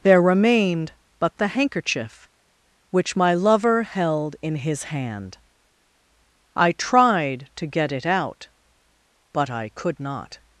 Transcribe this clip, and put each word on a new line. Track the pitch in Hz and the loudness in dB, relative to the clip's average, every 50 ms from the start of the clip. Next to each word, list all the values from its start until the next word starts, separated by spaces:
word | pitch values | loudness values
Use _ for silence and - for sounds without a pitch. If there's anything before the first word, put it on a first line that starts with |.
| _ | _
There | 196 185 180 | 8 6 8
remained | 175 180 185 196 208 233 240 226 202 185 175 165 160 156 - _ _ _ _ _ | 6 4 4 4 4 4 4 4 2 0 -2 -4 -6 -8 -12 _ _ _ _ _
but | - 165 _ | -4 -4 _
the | - 208 196 | -2 -6 -4
handkerchief | - 240 277 277 - 175 - - - 139 113 110 - - - _ _ _ _ _ _ _ _ _ _ _ _ _ | -2 -2 -2 -2 -2 -6 -6 -4 -6 -6 -6 -10 -14 -20 -20 _ _ _ _ _ _ _ _ _ _ _ _ _
which | - 185 175 - - | -2 0 0 0 0
my | 190 180 175 175 | 2 2 2 2
lover | 175 190 214 220 214 214 233 226 226 226 | 2 4 4 4 4 4 2 2 0 -2
held | - - 202 175 165 156 151 151 151 143 - | -4 -4 -2 0 0 0 -2 -2 -6 -8 -8
in | - 160 156 | -6 -6 -6
his | 147 123 160 151 139 - | -4 -4 -4 -4 -4 -6
hand. | - 151 143 131 120 107 101 98 92 - _ _ _ _ _ _ _ _ _ _ _ _ _ _ _ _ _ _ _ _ _ _ _ _ | -8 -8 -6 -6 -6 -8 -10 -12 -12 -16 _ _ _ _ _ _ _ _ _ _ _ _ _ _ _ _ _ _ _ _ _ _ _ _
I | - 175 175 170 | 0 0 0 0
tried | - - - - 254 247 247 214 175 151 139 131 123 135 - _ | -2 -6 2 4 4 4 4 4 0 -2 -4 -6 -8 -12 -18 _
to | - 175 | -10 -10
get | 147 - 170 151 143 | -4 -2 -2 -2 -2
it | 143 127 - | -4 -4 -2
out, | 165 185 190 151 113 - _ - _ _ _ _ _ _ _ _ _ _ _ _ _ _ _ _ _ | 0 0 0 -2 -4 -8 _ -20 _ _ _ _ _ _ _ _ _ _ _ _ _ _ _ _ _
but | - 151 143 127 | -4 -4 -4 -2
I | 123 117 110 107 | -4 -8 -8 -10
could | _ - - 175 156 - | _ -6 -6 -6 -6 -6
not. | 139 139 139 117 67 - - - _ _ _ _ | -8 -8 -8 -10 -12 -14 -20 -20 _ _ _ _